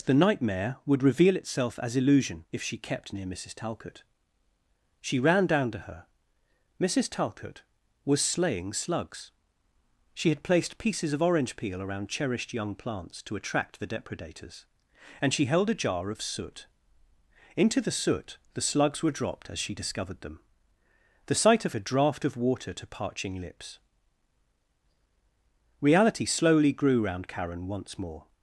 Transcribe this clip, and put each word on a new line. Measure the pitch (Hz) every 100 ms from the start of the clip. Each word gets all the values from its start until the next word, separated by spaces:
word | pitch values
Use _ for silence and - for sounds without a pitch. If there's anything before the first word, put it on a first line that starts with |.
The | -
nightmare | 135 190 208 113 92 107 127
would | - 139
reveal | 135 131 180
itself | 190 - - 123 -
as | 120
illusion | 127 131 143 - 82 -
if | 131
she | - 110
kept | - 147 -
near | 98
Missus | 92 92 -
Talcott. | - 113 113 90 - _ _ _ _ _ _ _ _ _ _
She | - 131
ran | 143 190
down | 180 151 123
to | 101
her. | - 85 - _ _ _ _ _ _ _
Missus | 180 277 -
Talcott | - 135 - 98 - _ _ _ _
was | - 143
slaying | - - 175 98 92
slugs. | 104 - 165 87 - - _ _ _ _ _ _ _ _
She | - 175
had | 147
placed | - 175 - -
pieces | 226 - 156
of | 143
orange | 170 170 127 -
peel | 107 92
around | 95 98 101
cherished | - 139 120 -
young | 117 107
plants | 95 123 110 - -
to | -
attract | 101 - 147 - -
the | 101
depredators | 113 - 107 80 - - - _ _ _ _ - -
and | 139
she | -
held | 123 165 208
a |
jar | 226 123 90 95
of | 107
soot; | - - 85 - - _ _ _ _ _ _ _ - -
into | 220 269
the | 220
soot | - - 104 - - _
the | -
slugs | - 147 147 143
were | 160
dropped | 135 113 - -
as | 95
she | -
discovered | 101 95 - 92 92
them. | 78 78 _ _ _ _ _ _ _ _
The | -
sight | 139 214 226
of | 175
a | 117
draught | 98 131 143 135
of | 147 120
water | 123 120 -
to | 90 -
parching | - 101 - 101 92
lips. | 90 - - - _ _ _ _ _ _ _ _ _ _ _ _ _ _ _ _ _ _ _ _
Reality | 143 170 220 -
slowly | 110 - 165 160 147
grew | 139 143 123
round | 104 90 90
Karen | - 87 85 90
once | 98 - -
more. | 87 78 _ _